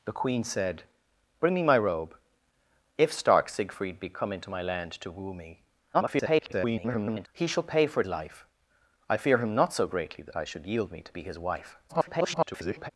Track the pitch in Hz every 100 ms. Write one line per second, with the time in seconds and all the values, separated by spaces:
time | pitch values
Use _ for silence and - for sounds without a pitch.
0 | - - 131 123 113 110 95 82 - _
1 | _ _ _ _ 165 185 160 127 104 82
2 | 80 - _ _ _ _ _ _ _ -
3 | 151 - - 90 - - 95 - 95 85
4 | 92 - 107 95 - 92 90 90 85 -
5 | 95 87 95 90 82 85 _ _ _ 165
6 | - 147 - 160 - 98 117 113 113 117
7 | 104 107 92 - 165 175 165 156 151 -
8 | 98 82 76 - - _ _ _ _ _
9 | _ 107 147 123 117 110 180 - 90 90
10 | 80 - - 85 76 87 85 113 92 82
11 | - 90 85 80 87 82 - - _ 165
12 | - 165 175 165 160 - 85 - -